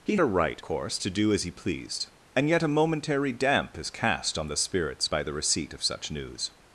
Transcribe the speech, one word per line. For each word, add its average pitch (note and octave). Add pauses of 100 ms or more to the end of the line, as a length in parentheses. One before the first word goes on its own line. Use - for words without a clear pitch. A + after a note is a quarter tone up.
He G#3+
a D#3+
right, E2+
course, D#2
to G#2+
do G#2
as F#2
he F2
pleased: - (260)
and C#3
yet E3
a D#3+
momentary D3
damp B2
is D#2
cast -
on D#2
the D2
spirits -
by D2+
the C#2+
receipt D2
of C#2+
such -
news. C2 (240)